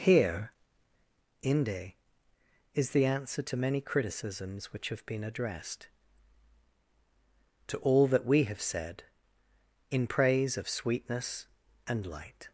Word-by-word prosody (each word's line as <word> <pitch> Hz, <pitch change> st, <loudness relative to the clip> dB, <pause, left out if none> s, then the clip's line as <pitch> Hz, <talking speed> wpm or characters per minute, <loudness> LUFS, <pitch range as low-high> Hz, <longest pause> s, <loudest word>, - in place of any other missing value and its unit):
Here, 105 Hz, -, +6 dB, 0.9 s
inde, 105 Hz, -10 st, 0 dB, 0.8 s
is 140 Hz, -3 st, +1 dB
the 140 Hz, -1 st, +5 dB
answer 135 Hz, +2 st, -1 dB
to 135 Hz, -, -4 dB
many 130 Hz, +2 st, 0 dB
criticisms 100 Hz, -8 st, -4 dB
which 105 Hz, -, -6 dB
have 115 Hz, -, -8 dB
been 110 Hz, -1 st, -6 dB
addressed 115 Hz, +1 st, -6 dB, 1.8 s
to -, -, -3 dB
all 135 Hz, +1 st, +7 dB
that 130 Hz, -1 st, +4 dB
we 140 Hz, +4 st, +6 dB
have 105 Hz, -1 st, -6 dB
said 85 Hz, +1 st, -4 dB, 0.9 s
in 125 Hz, -3 st, +1 dB
praise 130 Hz, -1 st, +4 dB
of -, -, -5 dB
sweetness 120 Hz, +1 st, -3 dB, 0.4 s
and 115 Hz, -5 st, -3 dB
light. 75 Hz, -3 st, -12 dB
125 Hz, 115 wpm, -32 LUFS, 105-135 Hz, 1.8 s, all